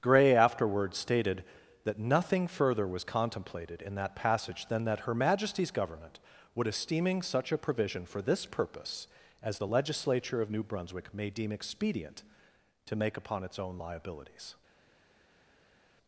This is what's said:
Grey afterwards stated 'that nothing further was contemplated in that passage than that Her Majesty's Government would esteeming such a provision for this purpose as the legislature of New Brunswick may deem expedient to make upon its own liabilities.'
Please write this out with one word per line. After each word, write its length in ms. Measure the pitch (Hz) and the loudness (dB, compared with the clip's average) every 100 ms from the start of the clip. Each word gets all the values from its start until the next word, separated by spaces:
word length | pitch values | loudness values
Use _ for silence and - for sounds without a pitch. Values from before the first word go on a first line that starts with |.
Grey 320 | 120 135 139 | 8 8 10
afterwards 600 | 120 120 - 110 101 98 - | 10 8 6 2 2 0 -4
stated 460 | - 120 104 92 - - - - | 0 2 2 -2 -6 -20 -20 -6
'that 160 | 107 107 | -6 -2
nothing 480 | 113 151 175 185 175 | 2 2 4 0 0
further 400 | - 135 110 98 | 0 2 2 0
was 160 | 90 | -4
contemplated 800 | - 113 113 107 90 87 85 85 | -2 0 0 -4 -8 -10 -8 -10
in 140 | 90 | -6
that 200 | 101 98 | -4 -4
passage 500 | - 113 113 - - | 0 2 2 0 -10
than 180 | - 113 | -4 -2
that 160 | 113 107 | 0 -2
Her 140 | - | -2
Majesty's 560 | 117 139 196 208 - 180 | 2 2 2 0 -2 -2
Government 480 | - 92 80 82 - - - - | 0 -2 -4 -14 -20 -20 -20 -10
would 120 | 120 113 | -2 -2
esteeming 540 | - - 160 180 185 | -2 -2 0 0 0
such 300 | 175 127 - | 0 -2 0
a 60 | 156 | -2
provision 480 | - 120 101 95 | 0 0 0 -2
for 160 | 87 101 | -6 -4
this 240 | 101 185 | 0 0
purpose 640 | - - 104 - - - - - - _ | 0 -2 -2 -4 -10 -12 -14 -20 -20 _
as 160 | 110 101 | -8 -4
the 100 | |
legislature 760 | 101 120 143 - 147 123 - 123 | 2 2 2 -2 0 0 0 -2
of 100 | 107 | 0
New 120 | 107 | -2
Brunswick 520 | 104 101 87 90 - | -4 -6 -6 -10 -10
may 160 | 98 104 | -6 -6
deem 220 | 101 107 | -4 -4
expedient 680 | 104 - - 214 135 76 - - - - _ _ _ | -4 -8 -4 -2 -2 -6 -14 -20 -20 -20 _ _ _
to 120 | - 110 | -6 0
make 200 | 107 107 | 0 -2
upon 260 | - 104 | -6 -6
its 160 | 95 - | -4 -8
own 200 | 95 90 | -8 -8
liabilities.' 800 | 85 82 95 76 67 - - - _ _ _ _ _ _ _ _ _ _ _ _ _ _ | -10 -10 -10 -12 -14 -18 -18 -18 _ _ _ _ _ _ _ _ _ _ _ _ _ _